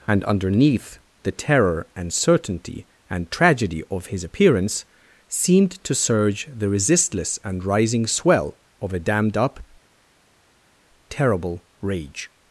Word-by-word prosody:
And 105 -3 +2
underneath 105 +5 +1 0.2
the - - -2
terror - - +1
and 85 -2 -8
certainty 150 - 0 0.2
and 85 -2 -6
tragedy 120 - +2
of 90 -2 -7
his 95 -3 -7
appearance 105 - +2 0.4
seemed 190 +1 +3
to 140 - -2
surge 105 -4 +1
the 105 -3 -3
resistless 165 - +2
and 95 -3 -7
rising 110 +4 +1
swell 105 - +2 0.2
of 100 -2 -7
a 90 - -3
dammed 105 +4 0
up, - - -1 1.5
terrible 90 - -2 0.2
rage. 90 -8 -7
105 Hz, 120 wpm, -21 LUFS, 95-125 Hz, 1.5 s, seemed